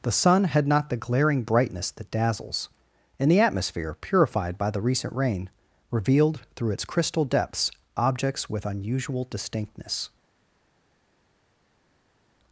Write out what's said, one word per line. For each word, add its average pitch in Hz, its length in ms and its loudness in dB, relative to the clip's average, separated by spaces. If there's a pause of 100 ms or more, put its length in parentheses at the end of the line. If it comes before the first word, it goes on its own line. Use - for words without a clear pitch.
The 120 80 0
sun 185 340 4
had 147 220 2
not 147 220 2
the 127 80 -4
glaring 131 480 0
brightness 107 480 0
that - 180 -12
dazzles, - 600 -2 (480)
and 139 120 4
the 180 100 6
atmosphere, 90 600 0
purified 101 580 0
by 104 120 0
the 104 120 -4
recent 123 320 -2
rain, 107 360 -2 (420)
revealed 139 500 2 (140)
through 113 160 -2
its - 140 -4
crystal 160 400 0
depths - 440 0 (260)
objects 131 520 0
with 104 180 -4
unusual 123 640 -4
distinctness. - 800 -8 (2500)